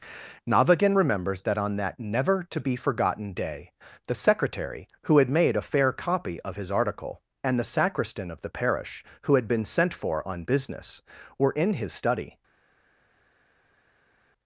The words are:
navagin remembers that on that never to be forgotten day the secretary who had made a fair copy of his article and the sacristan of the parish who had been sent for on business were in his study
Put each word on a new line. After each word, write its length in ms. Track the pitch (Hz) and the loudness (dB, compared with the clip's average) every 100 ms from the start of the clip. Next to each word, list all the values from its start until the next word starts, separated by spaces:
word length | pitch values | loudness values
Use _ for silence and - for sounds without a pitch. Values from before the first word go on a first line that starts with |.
| - - - - - | -18 -16 -18 -12 2
navagin 480 | 110 135 165 196 | 4 6 6 6
remembers 480 | 196 165 101 90 95 | 4 4 2 0 -2
that 160 | 110 104 | -2 0
on 180 | 104 101 | 0 -2
that 240 | 98 - | -4 -4
never 420 | 107 113 143 190 | -2 0 2 0
to 180 | 175 156 | -2 -4
be 180 | 131 123 | -2 0
forgotten 560 | - 117 98 - 104 | -2 2 0 0 -6
day 400 | 87 85 73 85 _ - - - | -4 -6 -6 -14 _ -20 -20 -4
the 60 | |
secretary 720 | 123 - 208 135 - 73 60 - _ | 2 4 4 0 -2 -6 -8 -14 _
who 140 | - 151 | 4 6
had 100 | 127 | 6
made 300 | 151 156 104 | 4 2 0
a 140 | - | 0
fair 200 | 139 135 | 0 0
copy 480 | 127 - 180 101 85 | 0 -4 -2 -4 -6
of 160 | 98 92 | -8 -6
his 160 | 92 | -2
article 500 | 98 120 - - - _ _ | 0 0 -2 -10 -12 _ _
and 160 | 131 127 | -2 0
the 80 | 117 | 0
sacristan 640 | - 180 196 117 - 92 | 0 0 0 -4 -4 -8
of 100 | 82 | -8
the 80 | - | -10
parish 560 | - 123 80 53 - - - | -4 -2 -2 -4 -14 -18 -10
who 100 | - | 2
had 120 | 135 110 | 2 4
been 200 | 113 110 | -2 0
sent 280 | - 175 | 0 0
for 320 | - 95 78 | 0 -2 -2
on 220 | - 87 | -4 -8
business 560 | 82 139 - 85 - - _ - - - | 0 -2 -2 -10 -12 -16 _ -20 -20 0
were 120 | 135 | 0
in 220 | 147 190 | 2 0
his 200 | 156 98 | 0 -4
study 440 | - 120 113 73 _ _ _ _ _ _ _ _ _ _ _ _ _ _ _ _ _ _ _ _ _ | -2 -2 -2 -6 _ _ _ _ _ _ _ _ _ _ _ _ _ _ _ _ _ _ _ _ _